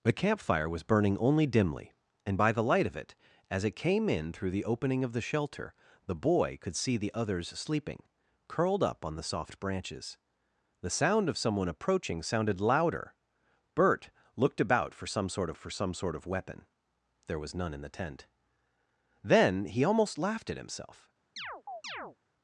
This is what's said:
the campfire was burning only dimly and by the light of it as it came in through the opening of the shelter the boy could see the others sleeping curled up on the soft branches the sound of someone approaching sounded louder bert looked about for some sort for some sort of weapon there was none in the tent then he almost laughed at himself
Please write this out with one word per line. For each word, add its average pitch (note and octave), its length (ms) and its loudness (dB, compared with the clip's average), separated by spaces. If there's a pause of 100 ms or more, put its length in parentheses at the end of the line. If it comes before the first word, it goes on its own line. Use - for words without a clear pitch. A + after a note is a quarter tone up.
the A2+ 100 6
campfire G2+ 540 0
was E2 140 -4
burning G#2 380 6
only D3+ 260 4
dimly G2+ 480 2 (320)
and G2 120 0
by G#2 140 6
the A2+ 120 0
light D3+ 240 2
of D2 80 -6
it - 200 -12 (340)
as F#2+ 140 -2
it G#2+ 120 0
came G3+ 340 2
in E2 240 0
through F#2 180 -4
the G2 140 -2
opening C3 380 0
of A#2+ 100 -4
the A#2 80 -2
shelter - 540 -4 (320)
the F#2 80 -2
boy D#2+ 440 2
could F2 160 -6
see B2+ 220 -2
the G2+ 160 -2
others G2+ 360 -2
sleeping - 520 -6 (460)
curled F#3 340 0
up G2 240 -2
on D#2 100 -4
the D#2+ 80 -6
soft - 360 -6
branches F#2 580 -6 (640)
the - 80 -4
sound F#3+ 400 2
of A#2 80 -4
someone G2+ 320 0
approaching F#2 540 -2
sounded G#2+ 360 0
louder A2+ 540 0 (600)
bert D#3+ 340 4 (260)
looked C#3+ 240 0
about G#2+ 340 2
for - 120 -12
some G2 240 -2
sort F2 260 -2
for - 120 -14
some F#2 260 -4
sort E2 240 -2
of D2 100 -10
weapon - 380 -6 (640)
there E2 120 -4
was D2+ 160 -8
none F2 180 -4
in C#2+ 80 -10
the C#2+ 80 -12
tent D2+ 380 -10 (960)
then G#2 440 4
he A2+ 180 0
almost G#3 340 2
laughed G#3 320 -4
at D#2+ 60 -6
himself - 520 -14 (1400)